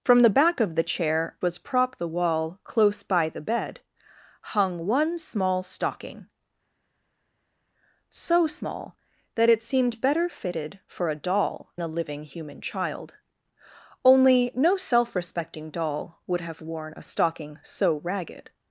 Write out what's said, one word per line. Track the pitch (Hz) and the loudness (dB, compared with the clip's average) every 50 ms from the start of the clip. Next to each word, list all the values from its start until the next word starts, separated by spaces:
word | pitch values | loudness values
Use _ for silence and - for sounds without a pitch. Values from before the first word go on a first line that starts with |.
| _ | _
From | - 247 247 | 6 6 8
the | 240 220 | 6 6
back | 196 262 311 339 330 - | 6 4 4 2 2 0
of | 226 175 160 | -2 0 0
the | 165 165 | -2 -2
chair, | - - - 170 156 156 160 165 - _ _ | -2 -4 -2 -2 0 0 -2 -2 -4 _ _
was | - 175 170 | -2 -2 -2
propped | - _ - - 254 254 254 - _ | -2 _ -2 2 2 2 0 -2 _
the | 175 165 | -6 -4
wall | 160 175 175 170 160 160 160 160 185 _ _ | -2 0 0 2 2 0 -2 -4 -6 _ _
close | - - 233 214 208 202 - | -4 2 4 4 4 2 -2
by | - _ 190 175 160 160 | -4 _ 0 0 0 0
the | - 147 | -4 -6
bed, | 151 - 233 220 160 - - - _ _ _ _ _ - - - - - _ _ | -4 -2 -2 -2 -2 -6 -10 -14 _ _ _ _ _ -20 -20 -20 -20 -20 _ _
hung | - - - 220 196 185 180 170 165 | -16 -4 0 0 0 0 0 -4 -2
one | 185 233 285 311 330 349 330 | 0 2 2 2 0 -2 -4
small | - - - 208 190 185 185 185 | -4 -4 -2 0 0 0 0 0
stocking; | 190 - - - 180 147 - _ - - - 214 175 _ _ _ _ _ _ _ _ _ _ _ _ _ _ _ _ _ _ _ _ _ _ _ _ _ _ _ _ _ _ _ _ _ _ _ _ _ | -2 -4 -4 -2 -2 -4 -4 _ -12 -12 -12 -14 -18 _ _ _ _ _ _ _ _ _ _ _ _ _ _ _ _ _ _ _ _ _ _ _ _ _ _ _ _ _ _ _ _ _ _ _ _ _
so | - - - - 339 349 339 | -10 -8 -2 2 2 2 2
small | 302 - - 196 151 82 - - - _ _ _ _ _ _ _ _ _ | 2 -2 -4 -6 -6 -6 -6 -10 -12 _ _ _ _ _ _ _ _ _
that | - 226 233 | 2 4 4
it | 233 226 - | 4 2 0
seemed | - 269 262 247 247 214 - | -2 0 2 2 0 0 0
better | - 269 294 330 349 349 | 0 0 2 0 -2 -4
fitted | - - - 185 175 165 147 156 175 - _ | -6 -6 -8 -6 -6 -6 -8 -8 -12 -16 _
for | _ - - 180 165 | _ -6 -4 -2 -2
a | 151 | -2
doll | 147 - 180 185 208 170 - - - - _ _ - | -2 -2 0 0 0 0 0 -4 -8 -16 _ _ -6
a | 170 | -6
living | 160 156 170 160 - 147 147 151 | -4 -4 -4 -4 -4 -6 -8 -10
human | 147 - 170 156 147 147 123 | -10 -10 -10 -10 -10 -12 -10
child; | - - - 196 185 160 139 - 160 - _ _ _ _ _ _ _ _ _ _ _ - - - - - - _ _ | -10 -8 -6 -4 -4 -4 -4 -6 -10 -14 _ _ _ _ _ _ _ _ _ _ _ -20 -20 -20 -20 -20 -20 _ _
only | 262 262 262 262 262 254 254 247 247 | 6 8 8 8 6 6 6 4 0
no | - 240 277 339 392 | 0 2 2 2 2
self | 370 - - 233 240 240 233 - | 2 0 2 2 2 2 2 -2
respecting | 185 175 - - 175 160 _ - 156 156 160 | -4 -4 -2 -4 -6 -6 _ -10 -10 -10 -8
doll | 151 170 165 156 143 151 - 165 _ _ _ | -6 -4 -2 -2 -2 -4 -6 -8 _ _ _
would | - 180 175 | -4 -4 -2
have | 170 170 160 - | -2 -6 -10 -10
worn | 160 160 165 160 156 156 156 | -8 -8 -8 -8 -8 -10 -10
a | 165 | -10
stocking | 165 - - - 185 165 - - 151 151 147 - | -10 -6 0 2 2 2 0 -4 -12 -12 -12 -16
so | - - - - 202 175 156 147 | -14 -10 -4 0 0 0 0 -2
ragged. | 170 196 196 196 170 - - - _ - _ _ _ _ | -4 -6 -6 -6 -6 -8 -12 -16 _ -20 _ _ _ _